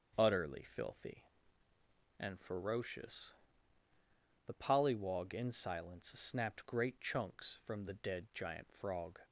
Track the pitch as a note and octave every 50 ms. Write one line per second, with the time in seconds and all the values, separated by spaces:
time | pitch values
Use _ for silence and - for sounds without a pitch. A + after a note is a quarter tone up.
0 | _ _ - - A2 A2 G2+ F#2 E2 D2 C2 - - - - - A1+ G1+ - -
1 | - - - - - - _ _ _ - _ _ _ _ _ _ _ _ _ _
2 | _ _ _ - G2+ G2+ F#2+ F#2 - - F#2 F#2 F2+ G#2 A2+ B2 B2 - - -
3 | - - - - - - - - - _ _ - _ _ - _ _ _ _ _
4 | _ _ _ _ _ _ _ _ _ - - _ - - C#3 C#3 C#3+ C#3+ B2 G#2
5 | G2 F#2+ F#2 F2+ F2+ F#2 - G2+ B2 B2 A#2+ - - G2 F2 E2+ E2+ F2 F2+ F2
6 | - - - - - - - B2+ A2+ G#2+ - - - - - A#2 A#2 C3 - -
7 | - - - C3+ G#2+ F#2 - - - - - - - - A2 G#2 G2+ F#2+ F#2+ -
8 | - G#2 F#2 F2+ E2+ - - - F#2+ E2+ D#2+ E2 - - - - - G2 F#2 F2
9 | E2+ E2 F2+ - - _